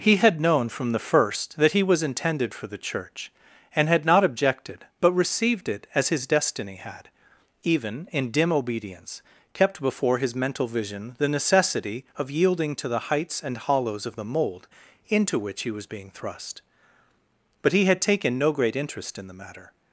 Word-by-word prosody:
He 215 -1 +7
had 200 -6 +5
known 155 -7 +3
from 120 0 -4
the 110 - -3
first - - +2
that 155 +1 +5
he 200 -1 +4
was 185 -4 +3
intended 150 -3 -2
for - - -10
the - - -11
church, - - -8 0.4
and 150 0 +4
had 165 -2 +4
not 170 +5 +6
objected, 130 -4 -1
but 175 - +6
received 205 +5 +1
it 100 - -5
as 140 -2 +2
his 150 -7 -1
destiny 130 -9 0
had 95 - -14 0.6
even, 155 - -1
in 135 -5 -2
dim 165 +6 +2
obedience, 115 - -5 0.3
kept 195 -2 +1
before 125 -1 0
his 130 -2 -3
mental 130 0 -2
vision 110 +1 -6
the 145 - +1
necessity 145 - +2
of 140 -1 -6
yielding 165 -2 +1
to - - -5
the 120 +3 -4
heights 155 +2 -1
and 130 -4 -6
hollows 115 -5 -1
of - - -8
the 110 - -8
mould 110 - -3 0.4
into 210 -3 +2
which 100 -2 -6
he 120 - -4
was 105 -2 -9
being 100 -3 -13
thrust. - - -10 1.0
But - - +3
he 195 +2 +5
had 185 -1 +4
taken 195 - +2
no 150 +2 +3
great 130 -4 0
interest 145 -6 -6
in 100 - -12
the 95 - -17
matter. 95 -1 -17
140 Hz, 185 wpm, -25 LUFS, 115-165 Hz, 1.0 s, He